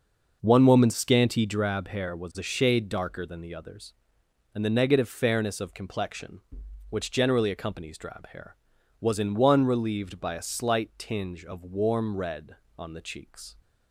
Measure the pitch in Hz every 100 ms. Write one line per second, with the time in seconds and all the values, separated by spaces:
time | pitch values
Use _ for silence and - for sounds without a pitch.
0 | _ _ _ _ 101 120 131 127 120 -
1 | - 120 120 - 107 104 104 98 92 104
2 | 90 85 90 95 - - 131 120 101 101
3 | 90 - 85 85 85 82 85 98 - _
4 | _ _ _ _ _ 107 107 113 131 139
5 | 120 - 120 113 107 - 95 - 95 -
6 | 98 - - - _ - - - - 107
7 | - - 127 123 107 92 107 90 80 78
8 | 85 - - - - _ _ _ _ _
9 | 110 107 101 104 135 139 131 123 113 104
10 | 95 92 87 82 - - 117 113 110 _
11 | - 110 95 85 80 92 90 95 110 113
12 | 110 98 87 76 80 - _ - 82 80
13 | - 73 - - - - _ _ _